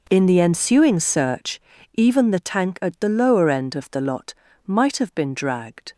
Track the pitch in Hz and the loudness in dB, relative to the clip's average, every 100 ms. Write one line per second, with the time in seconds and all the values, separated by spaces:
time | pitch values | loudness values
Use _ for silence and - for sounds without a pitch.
0 | _ 190 185 180 175 170 - 254 311 175 | _ 2 4 4 2 0 2 4 4 2
1 | - 160 131 127 - - _ - _ - | -2 -2 -2 -4 -8 -14 _ -20 _ 0
2 | 233 262 233 185 - 196 185 185 185 - | 2 4 2 0 -2 -4 -4 -4 -8 -4
3 | 208 220 254 226 160 135 131 143 - 135 | -4 0 2 2 2 0 -4 -8 -8 -6
4 | 135 127 - - _ _ - 202 277 - | -4 -6 -12 -20 _ _ -4 0 0 -2
5 | 220 - 143 131 139 123 113 - - | -6 -4 -6 -4 -6 -6 -10 -18 -20